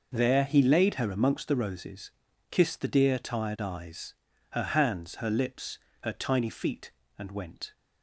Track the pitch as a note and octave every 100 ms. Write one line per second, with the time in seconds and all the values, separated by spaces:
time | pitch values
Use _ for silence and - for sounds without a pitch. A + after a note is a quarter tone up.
0 | _ A#2 A#2+ C3+ C#3 C#3+ B2+ D#3 G3 -
1 | A2 F#2+ C3 C#3 - C3+ G#2 F#2 - F2+
2 | - _ _ _ _ - E3+ - A#2+ C#3
3 | C3+ B2+ - A#2 A2 G#2+ G2+ F2 E2+ E2
4 | - _ _ _ _ B2 G#2 D#3 C3+ F#2
5 | E2+ - A2 A2+ C3 - - - _ _
6 | A2 - - C3 A#2 - D3+ B2 - _
7 | _ - G2+ G2 E2+ - - _ _ _